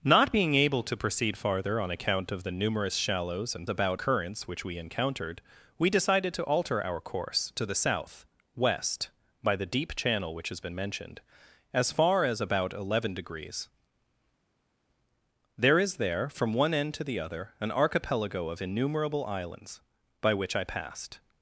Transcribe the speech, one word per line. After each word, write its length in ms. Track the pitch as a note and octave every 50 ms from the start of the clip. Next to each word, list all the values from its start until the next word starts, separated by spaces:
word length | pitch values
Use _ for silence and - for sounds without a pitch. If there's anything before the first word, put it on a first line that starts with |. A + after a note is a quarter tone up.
| -
Not 300 | C3+ D#3 G3+ C4 C4+
being 240 | - G#3+ F#3 D#3 C#3+
able 280 | C#3 C#3+ D3 C#3+ B2 A2
to 120 | - A#2+
proceed 420 | G#2 - G#2+ - - A#2+ A2 G2+
farther 440 | - - G#2+ F#2+ F#2+ F#2+ G2 G#2+ A2+
on 100 | G2 F2+
account 400 | F2 - - - G2 F#2+ F#2 -
of 140 | G#2 F2+ F2+
the 80 | G2 F2+
numerous 420 | F#2 G2+ A2 A2 G#2+ G2+ F#2+ -
shallows 580 | - - - G2 F#2 F2 F2 F2 F2+ A2+ A#2+ -
and 140 | E2+ E2+
about 340 | E2+ G#2 F#2+ G2+ F#2+ F#2
currents 520 | F#2 - C#3 C3 G#2+ E2+ F2 G#2+ - -
which 160 | - - - -
we 140 | F#2+ E2+
encountered, 640 | E2+ E2 D#2+ - - B2 C#3 C3+ - - D#2+ E2+ - _ _ - - - _ _
we 120 | _ E3 F#3
decided 440 | F#3+ F#3+ - - F#3+ G3 F#3 F3+ E3+
to 100 | - -
alter 360 | - D3 F3 E3+ - B2+ G#2
our 200 | G2 F#2 F2 D#2+
course 500 | - - - F#2 - - - - - - _
to 80 | - A2+
the 100 | F2 G2
south 500 | - - D3 A2 E2 - - - - - _ _ _ _ _ _
west, 540 | A#2 B2 A#2+ F#2 - - - - - - - _ _ _ _ _ _ -
by 140 | G#2+ G2+
the 80 | F#2+ G2
deep 320 | F2 - B2+ E3 - -
channel 360 | - - B2 A2+ G#2 F#2+ E2 E2
which 120 | E2 - -
has 120 | F#2 F2
been 140 | - F2 F2
mentioned, 440 | F2+ G2 G2+ G2 - E2+ E2 E2+ - _ _ - - - - - _ _ _ -
as 180 | B2+ B2 -
far 320 | - - D#3 F3 F#3+ F#3+ D#3+
as 160 | B2+ A2+ G2+
about 340 | A2 F#2 G2+ G2 F#2 F#2 -
eleven 400 | G#2 G2 G2 G#2+ A#2 G#2 G#2+ F#2
degrees. 540 | F#2 E2+ - E2 D#2+ D#2 - - - - _ _ _ _ _ _ _ _ _ _ _ _ _ _ _ _ _ _ _ _ _ _ _ _ _ _ _ _ _ _ _ _ _ _ _ _ _ _
There 220 | - A2+ C3 D3+ F3
is 160 | G3+ F#3+ -
there, 340 | - A2+ F2+ E2+ F#2 A#2+ C#3
from 240 | - - A#2+ A2+ G#2+
one 200 | A#2+ C#3+ D#3+ E3
end 200 | D3 C#3+ D3+ D3+
to 80 | - D#3
the 160 | C#3 A#2+ F#2
other, 340 | D#2+ E2 - E2 F#2+ - _ _
an 120 | G#2+ A2
archipelago 800 | - A#2+ D3 D#3+ - E3+ - - C#3 A2+ G#2+ G2 - F#2 E2+ D#2+
of 120 | E2+ E2
innumerable 640 | F#2+ F2+ G2 A2+ C3 C#3+ D3+ D3+ D3+ D3 D3 D3 C3
islands, 560 | G#2 G2+ F#2+ F2+ E2+ F2+ - - - - - _ _ _ _ _ _ _ _
by 140 | - A2 G#2+
which 200 | G2 F#2+ - -
I 80 | G#2 F#2
passed. 560 | - - F#2 D#2+ - - - - - - - _ _ _ _